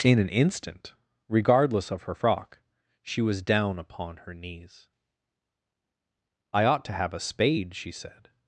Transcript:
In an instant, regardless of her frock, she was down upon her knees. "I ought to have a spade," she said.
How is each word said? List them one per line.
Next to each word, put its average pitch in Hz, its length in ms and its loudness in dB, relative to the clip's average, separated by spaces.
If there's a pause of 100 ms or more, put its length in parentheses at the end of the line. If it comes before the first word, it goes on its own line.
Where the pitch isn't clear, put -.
In 127 140 8
an 98 120 2
instant, - 640 -2 (340)
regardless 113 600 4
of 92 120 -6
her - 120 -6
frock, - 500 -2 (400)
she - 180 -6
was 101 220 0
down 104 380 0
upon 82 380 -12
her 90 160 -16
knees. 87 540 -16 (1600)
"I 104 100 2
ought 135 220 2
to 110 80 -10
have 90 200 -4
a 87 60 -10
spade," 107 560 -2
she - 160 -12
said. - 380 -18 (180)